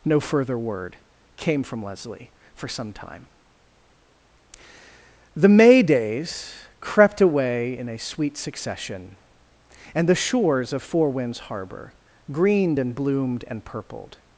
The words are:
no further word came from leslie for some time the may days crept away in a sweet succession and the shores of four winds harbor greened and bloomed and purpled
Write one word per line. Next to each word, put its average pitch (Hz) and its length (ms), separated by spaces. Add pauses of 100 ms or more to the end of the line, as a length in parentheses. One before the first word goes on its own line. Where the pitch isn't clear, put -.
no 156 160
further 135 380
word 101 400 (400)
came 147 260
from 117 200
leslie 101 480 (240)
for - 120
some 110 260
time - 340 (2000)
the 165 140
may 226 320
days 135 720 (260)
crept - 420
away 127 560
in 123 100
a 113 100
sweet 147 400
succession 98 760 (760)
and 165 140
the 180 60
shores 151 580
of 135 100
four 160 280
winds 123 300
harbor - 540 (380)
greened 180 480
and 123 160
bloomed 135 520
and 110 180
purpled - 540 (180)